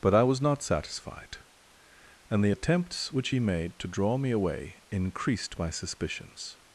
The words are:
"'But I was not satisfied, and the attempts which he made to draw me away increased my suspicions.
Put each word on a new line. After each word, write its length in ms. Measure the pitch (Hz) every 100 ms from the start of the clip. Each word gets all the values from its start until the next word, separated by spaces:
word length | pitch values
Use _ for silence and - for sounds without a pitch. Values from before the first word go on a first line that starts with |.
"'But 120 | 101
I 100 | 104
was 180 | 127 131
not 220 | 147 143
satisfied, 720 | - 78 - - - - - - - _ - - - - - - -
and 140 | 107
the 80 | 104
attempts 640 | 98 - 175 175 - -
which 180 | 135 127
he 120 | 131
made 380 | 110 87 85 -
to 100 | 92
draw 300 | 92 101 127
me 120 | 135
away 520 | 113 92 71 69 - -
increased 680 | 101 92 - - 107 - -
my 120 | 82
suspicions. 880 | - 90 - 80 - - - - - -